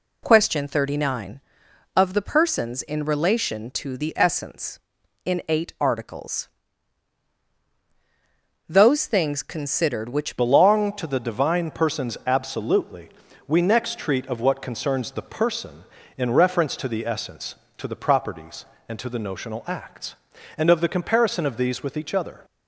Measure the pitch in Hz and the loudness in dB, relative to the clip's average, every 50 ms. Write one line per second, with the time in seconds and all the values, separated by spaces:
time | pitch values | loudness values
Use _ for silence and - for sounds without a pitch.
0 | _ _ _ _ - - 233 220 208 - - 151 143 143 - 151 139 139 143 147 | _ _ _ _ 4 6 6 6 6 2 -2 -4 -4 0 0 0 0 0 0 0
1 | 147 139 131 117 101 87 113 135 _ _ _ _ _ _ _ _ _ _ _ 190 | 0 0 -2 -2 -6 -10 -12 -16 _ _ _ _ _ _ _ _ _ _ _ 2
2 | 190 180 185 208 - - - 302 339 330 - - 120 117 123 139 - - 151 151 | 2 2 0 -4 -4 0 2 2 2 2 0 -4 -4 -4 -6 -8 -8 -6 -4 -4
3 | 147 151 151 147 156 185 220 226 - - 117 107 107 123 _ - - 139 131 127 | -2 -2 -2 0 2 0 0 0 -2 -4 -6 -6 -8 -8 _ -8 -6 -6 -6 -4
4 | 147 160 - - 202 175 - - - - - - - - - - _ _ _ _ | -6 -6 0 0 0 2 2 -2 -8 -10 -12 -12 -12 -12 -12 -16 _ _ _ _
5 | _ _ _ _ _ 185 180 180 - - 160 156 170 - _ _ 147 135 120 107 | _ _ _ _ _ -2 -2 -2 0 0 -2 -2 -2 -6 _ _ 0 0 0 -2
6 | - - - - - - - - - _ _ _ _ _ _ _ _ _ _ _ | -6 -10 -12 -12 -10 -8 -8 -8 -8 _ _ _ _ _ _ _ _ _ _ _
7 | _ _ _ _ _ _ _ _ _ _ _ _ _ _ _ _ _ _ _ _ | _ _ _ _ _ _ _ _ _ _ _ _ _ _ _ _ _ _ _ _
8 | _ _ _ _ _ _ _ _ _ _ _ _ _ - 156 190 208 247 294 285 | _ _ _ _ _ _ _ _ _ _ _ _ _ 2 6 8 8 8 6 4
9 | - - - 190 165 147 147 143 - - - 160 147 143 - - 175 147 127 110 | 0 0 2 2 2 2 -2 -4 -6 -8 -8 -8 -6 -4 -2 0 0 0 0 -2
10 | 110 120 123 147 147 - - - 123 120 131 151 175 202 214 214 208 208 202 - | -4 -2 -2 -4 -4 -4 -2 0 2 6 6 8 8 6 6 4 0 -2 -4 -6
11 | - 143 135 123 113 120 104 110 135 156 170 180 170 160 - - 160 156 - - | -6 -4 -4 -2 -2 -4 -2 0 0 2 2 0 -2 -4 -2 0 0 0 0 -2
12 | 131 120 107 - - 127 127 135 131 - - 113 104 117 170 202 - - 101 87 | -4 -4 -6 -4 0 0 0 0 0 -2 -6 -6 0 2 2 0 0 -2 -14 -16
13 | 85 - - - _ _ - - _ - 147 175 175 185 220 233 220 - - - | -16 -18 -20 -20 _ _ -20 -20 _ 0 2 2 4 4 2 2 2 -2 -10 -6
14 | - - 143 131 127 - 127 113 117 135 135 - - 139 120 - - 147 135 131 | -2 0 0 0 0 -4 -6 2 2 2 2 2 -4 -8 -8 -4 -2 -2 0 0
15 | 117 - - 113 - - - - 220 240 - - - 82 73 78 95 - - - | -2 -4 -8 -10 -10 -10 -2 -2 -2 -2 -2 -6 -12 -14 -16 -18 -20 -20 -20 -20
16 | - - _ - 127 123 120 143 175 180 - 180 160 139 - - - 123 117 110 | -20 -20 _ -4 -2 2 4 4 4 4 4 0 0 0 -2 -6 -4 -4 -4 -2
17 | 110 113 113 - - - 80 76 - - - _ _ _ _ - - 117 110 - | -2 -4 -4 -4 -8 -12 -12 -12 -14 -14 -14 _ _ _ _ -12 -8 -8 -8 -4
18 | - - 139 131 - - 87 82 80 80 - - - - _ _ _ - 113 110 | 2 2 2 4 2 -4 -8 -8 -14 -14 -16 -18 -18 -20 _ _ _ -10 -10 -8
19 | - 127 120 117 107 98 95 90 - 117 107 117 - - 180 139 - - - - | -6 -6 -6 -4 -4 -4 -6 -6 -8 -8 -8 -8 -6 -6 -8 -8 -8 -16 -16 -14
20 | - - - _ _ _ _ - - - - - 156 170 175 156 165 160 - 180 | -16 -16 -16 _ _ _ _ -20 -20 -16 -4 2 4 4 6 6 4 0 0 -2
21 | 170 - 220 233 240 202 - - 156 143 117 110 127 127 123 - - 104 - 151 | 0 2 4 4 4 2 2 0 -2 -2 0 0 0 0 0 -2 -4 -4 -4 -4
22 | - - - 190 156 90 67 - - _ _ _ _ | -6 -2 -2 -2 -2 -4 -12 -16 -20 _ _ _ _